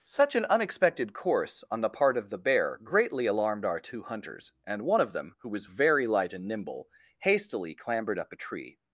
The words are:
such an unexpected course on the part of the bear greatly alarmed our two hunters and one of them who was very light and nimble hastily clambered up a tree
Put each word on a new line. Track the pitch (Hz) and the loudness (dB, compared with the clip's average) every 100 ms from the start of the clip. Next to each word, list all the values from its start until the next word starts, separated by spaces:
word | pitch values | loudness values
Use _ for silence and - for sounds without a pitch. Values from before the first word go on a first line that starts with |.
such | - - 285 | -6 2 4
an | 240 | 4
unexpected | - 226 208 - 175 - 110 | 2 2 2 2 2 2 -6
course | - 185 120 78 - - | -2 2 2 0 -8 -8
on | 113 | -2
the | 110 | -2
part | - 139 123 | 4 4 4
of | 104 | -4
the | 170 | -4
bear | 135 127 76 64 | 2 4 2 -4
greatly | 113 196 233 131 117 | 0 0 2 0 2
alarmed | 107 107 104 | 2 0 0
our | 101 85 | -2 -4
two | - 117 | -6 -12
hunters | - 110 - - - _ | -8 -10 -10 -14 -18 _
and | - 104 | -8 -4
one | 131 220 | 0 2
of | 120 | 2
them | 85 73 _ | -2 -8 _
who | 120 | -8
was | 104 - | -8 -8
very | 92 151 143 120 | 2 4 4 4
light | 104 90 | 2 0
and | 95 95 | -4 -6
nimble | 110 85 65 - _ _ _ | -6 -6 -10 -14 _ _ _
hastily | 190 202 208 113 85 | 0 0 0 -6 -6
clambered | 78 - 117 107 92 | -8 -4 -2 -2 -4
up | 80 | -6
a | - | -12
tree | - 90 64 _ _ | -10 -10 -10 _ _